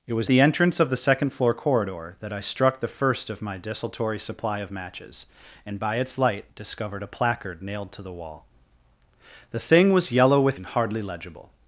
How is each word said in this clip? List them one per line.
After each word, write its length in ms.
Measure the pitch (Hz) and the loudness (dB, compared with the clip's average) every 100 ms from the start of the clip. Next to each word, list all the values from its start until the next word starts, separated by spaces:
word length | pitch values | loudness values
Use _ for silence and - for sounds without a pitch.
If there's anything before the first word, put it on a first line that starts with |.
| - | -2
It 60 | |
was 160 | 113 110 | -2 4
the 140 | 127 | 6
entrance 380 | 143 - 175 - | 6 4 2 4
of 100 | 147 | 0
the 80 | 131 | 2
second 340 | - 131 139 | 2 2 0
floor 220 | - 120 | 2 0
corridor 640 | 117 151 123 98 87 82 90 | 2 0 0 0 -6 -12 -12
that 120 | 104 | -10
I 80 | 101 | -8
struck 380 | - - 131 - | -6 2 2 2
the 80 | 117 | -8
first 420 | - 135 120 - | 0 0 0 -6
of 120 | 101 | -8
my 160 | 104 95 | -8 -8
desultory 600 | 107 104 113 - 113 107 | -8 -6 -6 -4 -4 -2
supply 400 | - 101 110 104 | -6 -6 -4 -4
of 120 | 95 | -6
matches, 560 | 98 90 - - - - _ - - 104 | -8 -10 -14 -16 -16 -18 _ -20 -18 -12
and 120 | 101 | -4
by 180 | 107 117 | -2 -2
its 200 | 127 - | -2 2
light 280 | 127 101 - | 0 0 -10
discovered 480 | - 104 - 107 98 | -10 -10 -6 -6 -6
a 40 | 98 | -10
placard 540 | - 120 117 98 85 | -2 0 0 -6 -10
nailed 300 | 95 104 98 | -8 -8 -10
to 100 | - | -12
the 100 | 92 | -12
wall. 340 | 87 82 78 _ _ _ _ _ _ _ _ - - _ | -12 -12 -14 _ _ _ _ _ _ _ _ -20 -20 _
The 80 | 117 | -8
thing 340 | - 165 196 | 4 6 8
was 180 | 190 175 | 4 4
yellow 300 | 123 131 143 | 4 6 6
with 180 | 135 131 | 4 0
and 100 | 92 | -4
hardly 360 | 123 113 110 | -2 0 -2
legible. 480 | 98 87 87 80 - _ | -6 -8 -12 -16 -20 _